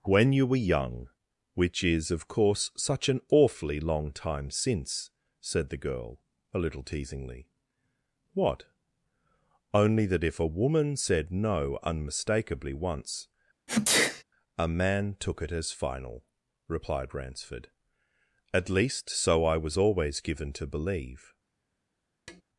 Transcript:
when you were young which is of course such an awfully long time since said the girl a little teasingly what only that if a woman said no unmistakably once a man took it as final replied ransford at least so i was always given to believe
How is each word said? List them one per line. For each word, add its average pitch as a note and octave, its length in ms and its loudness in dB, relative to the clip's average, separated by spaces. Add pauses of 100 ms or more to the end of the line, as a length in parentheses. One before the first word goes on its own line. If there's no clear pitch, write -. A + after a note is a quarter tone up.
when G#2+ 300 6
you C3+ 140 4
were A#2+ 240 2
young B1 380 0 (440)
which F2+ 300 2
is E2 280 2
of E2 180 -4
course G2+ 480 2
such - 320 -2
an C3 100 0 (100)
awfully D#2+ 520 4
long D2+ 320 -2
time C#2+ 360 -6
since - 640 -4 (280)
said D#2 300 -2
the C#2+ 80 -6
girl B1+ 460 -8 (300)
a G2 60 -2
little D#2 220 -4
teasingly C2 680 -10 (840)
what B2+ 320 -2 (1080)
only G#2+ 320 6
that F2+ 180 2
if E2 160 -2
a E2 60 2
woman C#3+ 500 0
said E2+ 340 0
no F2+ 520 0
unmistakably D#2 920 -4
once D2+ 560 -6 (1300)
a E2+ 100 0
man F#2+ 520 0
took - 240 -6
it E2 100 -6
as E2 180 -4
final B1+ 540 -6 (420)
replied D2 460 -4
ransford C2 560 -10 (880)
at F#2+ 160 0
least G#2 400 0
so E2 340 2
i D#2+ 140 4
was D#2 180 -4
always F#2 440 2
given D2 340 -6
to D#2 120 -8
believe D2+ 680 -8 (1200)